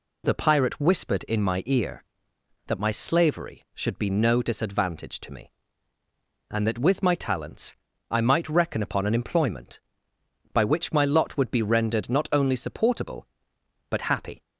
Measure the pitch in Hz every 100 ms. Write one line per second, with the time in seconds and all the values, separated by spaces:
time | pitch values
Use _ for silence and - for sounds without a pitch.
0 | _ _ - - - 151 131 - 143 190
1 | - 98 - 110 98 92 - 131 76 -
2 | _ _ _ _ _ _ - 104 107 -
3 | - 170 165 107 64 - _ - - 98
4 | 101 98 117 120 123 110 110 101 92 82
5 | 71 - - 65 53 _ _ _ _ _
6 | _ _ _ _ _ 107 107 113 139 190
7 | 185 175 - 87 78 82 - - _ _
8 | _ 117 117 147 160 160 170 117 101 101
9 | 98 117 - 170 135 67 58 - _ _
10 | _ _ _ _ _ 120 107 165 - 151
11 | 143 151 - - 127 120 104 113 113 110
12 | 101 131 - 147 135 131 - - 226 233
13 | - 64 - _ _ _ _ _ _ 107
14 | - 135 - - _